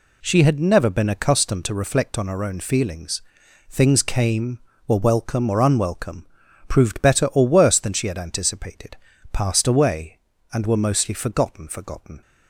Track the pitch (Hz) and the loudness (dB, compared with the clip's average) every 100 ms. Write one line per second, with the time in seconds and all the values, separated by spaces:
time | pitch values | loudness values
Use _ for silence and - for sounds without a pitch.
0 | _ _ - 180 151 143 175 214 117 95 | _ _ 0 4 4 2 2 4 2 0
1 | 104 101 - 143 - 95 - 101 98 139 | -2 -2 0 0 0 -4 -6 -6 -2 -4
2 | 120 - 95 95 104 92 - 131 117 80 | -2 -6 -6 -6 -6 -8 -4 -2 -2 -6
3 | 82 - - _ _ _ - - 135 135 | -10 -10 -12 _ _ _ -10 2 4 4
4 | - - 117 110 120 123 - _ - 104 | 2 0 0 -2 -4 -8 -16 _ -2 2
5 | 113 117 - 127 120 101 135 131 90 85 | 4 2 0 -2 0 2 2 2 0 -4
6 | - 85 - _ _ _ - - 117 - | -12 -12 -18 _ _ _ 0 2 2 2
7 | 139 131 143 139 123 180 143 - 113 95 | 2 2 0 2 4 6 6 2 -2 -4
8 | 107 90 85 - 90 92 95 - - - | -6 -8 -8 -4 -4 -6 -14 -14 -18 -18
9 | - _ - - 98 - - 127 143 80 | -20 _ -6 -2 0 0 2 2 2 -2
10 | 80 _ _ _ _ 113 107 113 104 101 | -10 _ _ _ _ -6 0 0 0 -2
11 | - 104 120 104 107 - 80 - 90 76 | -4 -6 -4 -2 -4 -6 -14 -14 -12 -14
12 | - 78 _ _ | -14 -20 _ _